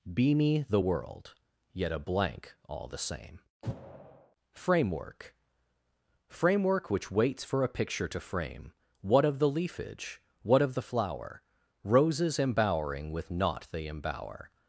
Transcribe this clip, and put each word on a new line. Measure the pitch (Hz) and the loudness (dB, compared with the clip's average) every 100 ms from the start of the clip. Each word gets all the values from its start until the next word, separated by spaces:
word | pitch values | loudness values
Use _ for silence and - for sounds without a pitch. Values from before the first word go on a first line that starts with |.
| 90 | -4
Beamy | 87 131 147 151 151 135 | 2 4 6 4 2 2
the | 101 | 2
world, | 92 80 57 50 - _ _ _ _ | 4 0 -2 -14 -18 _ _ _ _
yet | 92 85 | -4 -2
a | 78 | -2
blank | 73 92 90 58 - - - | 0 0 0 -2 -16 -20 -12
all | - - | -10 -8
the | - | -8
same, | - 76 - - _ _ 117 - - - - - _ _ _ | -8 -8 -12 -20 _ _ -8 -8 -12 -18 -20 -20 _ _ _
Framework | - - 175 110 80 - - - _ _ _ _ _ _ _ _ _ _ | -6 2 4 2 -2 -8 -16 -20 _ _ _ _ _ _ _ _ _ _
Framework | - 170 202 190 190 - | 0 2 4 2 0 0
which | - - | -2 2
waits | 101 127 - | 2 2 0
for | - 135 | -4 0
a | 131 | 0
picture | - 107 - 85 | -2 -4 -2 -4
to | 90 | -4
frame: | - 90 73 62 - _ _ _ | -4 -4 -4 -8 -16 _ _ _
What | 95 127 | 4 4
of | 147 135 | 4 2
the | 147 | 0
leafage, | 143 180 - 101 - - - _ _ | 0 -6 -8 -10 -10 -14 -14 _ _
what | 98 131 | 2 4
of | 139 | 4
the | 131 | -2
flower? | - 120 98 67 52 - _ _ _ _ | -2 -2 -2 -4 -10 -14 _ _ _ _
Roses | 98 123 160 143 170 143 | 4 6 6 2 -2 0
embowering | 135 113 107 82 76 69 76 | 0 2 2 2 -2 -4 -4
with | 80 - | -6 -4
naught | 87 95 78 - | 0 0 -2 -8
they | 82 78 | -8 -6
embower! | 76 76 - 52 50 - _ | -6 -6 -6 -10 -12 -18 _